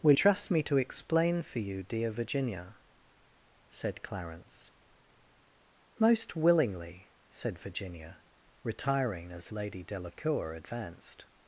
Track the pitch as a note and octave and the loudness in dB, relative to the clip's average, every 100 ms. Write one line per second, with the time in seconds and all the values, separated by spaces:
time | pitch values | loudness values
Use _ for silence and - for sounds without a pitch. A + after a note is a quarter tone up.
0 | D#3 C#3 G3+ F#3+ - E3 - C#3 B2+ - | 8 8 6 4 2 0 2 0 4 0
1 | - D#3+ E3+ F3 D#3 B2 G2+ F#2+ F#2 A2+ | 4 2 4 0 -2 -4 -2 -4 -4 -2
2 | A2+ A2 A#2 C#3 C3 F2+ F#2 - _ _ | 0 -2 -2 0 -2 -4 -10 -18 _ _
3 | _ _ _ _ _ _ _ - G#2+ - | _ _ _ _ _ _ _ -4 -4 -4
4 | - G2 E2+ E2+ - - - _ _ _ | -6 -6 -6 -10 -14 -18 -18 _ _ _
5 | _ _ _ _ _ _ _ _ _ - | _ _ _ _ _ _ _ _ _ 2
6 | A3 A#3 - D#3+ D#3+ E3+ A#2+ F#2 E2+ F2 | 4 4 2 4 6 6 4 -2 -10 -14
7 | - _ _ - A#2 F2 - - F#2+ E2+ | -20 _ _ -6 -6 -4 -8 -8 -8 -10
8 | D#2+ F2 _ _ _ _ A#2+ - C#3 C#3 | -12 -16 _ _ _ _ -8 -4 0 0
9 | B2+ F2 F2 F2 - G#2+ G#2 F#2+ F2+ G2 | 0 -2 -8 -10 -8 -6 -6 -6 -6 -6
10 | F2+ - D#3 C3+ D#2+ E2 - A#2+ F#2 E2+ | -6 -4 -2 0 -2 -6 -8 -6 -6 -10
11 | - - - _ | -16 -16 -20 _